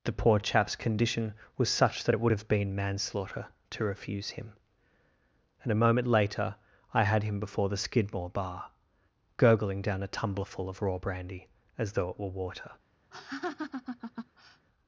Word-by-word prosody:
The - - -1
poor 110 -1 +5
chap's 105 +1 +2
condition 115 -1 0 0.2
was - - +3
such - - +3
that - - +5
it - - +1
would 115 -1 +5
have 110 0 0
been 100 -2 +1
manslaughter 100 0 -3 0.2
to - - -3
refuse 100 0 -4
him, 110 - -11 1.1
and - - 0
a - - +2
moment 115 +2 +5
later 105 -4 +2 0.4
I 110 - +5
had 110 -1 +3
him 105 -1 -3
before 100 -1 -1
the 100 - -2
Skidmore 100 -4 -1
bar, 90 -1 -6 0.7
gurgling 105 -4 +5
down 100 -2 -2
a - - -3
tumblerful 100 -2 -4
of 95 +3 -10
raw 95 -2 0
brandy 90 0 -7 0.3
as 105 -3 -3
though 90 - 0
it 90 - -9
were 100 - -4
water. 95 -1 -8
100 Hz, 155 wpm, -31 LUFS, 95-110 Hz, 1.1 s, poor